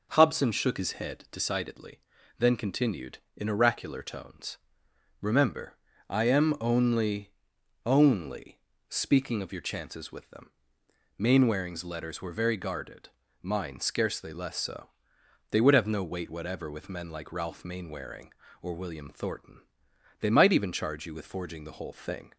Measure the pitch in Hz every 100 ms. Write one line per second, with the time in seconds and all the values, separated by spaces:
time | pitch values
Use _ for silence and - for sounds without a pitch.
0 | _ - 160 - 123 - 127 120 92 -
1 | 76 67 - 92 - 95 90 - - -
2 | _ _ _ _ 120 123 104 - 120 78
3 | 64 - _ - 107 104 117 - 87 67
4 | - 69 60 - - - _ _ _ _
5 | _ _ 104 123 127 76 - _ _ _
6 | _ 104 117 135 156 147 117 120 123 117
7 | 107 104 101 _ _ _ _ _ 117 139
8 | 151 104 76 60 - - _ _ _ -
9 | - 135 131 113 92 92 - 92 80 80
10 | 78 73 _ - - _ _ _ _ _
11 | _ - 110 135 123 98 90 85 87 85
12 | 80 80 92 82 117 107 95 85 80 -
13 | - _ _ _ 90 104 78 67 - -
14 | 110 - 82 80 87 - - - - _
15 | _ _ _ _ _ 110 123 139 104 104
16 | 87 87 85 85 82 92 78 76 - 90
17 | 85 78 78 87 85 - 87 90 85 73
18 | 64 53 - _ - - 90 85 90 80
19 | 71 - 98 - - - _ _ _ _
20 | _ _ 104 117 196 170 98 - 80 78
21 | 85 78 - 95 90 82 76 - 76 -
22 | - 78 -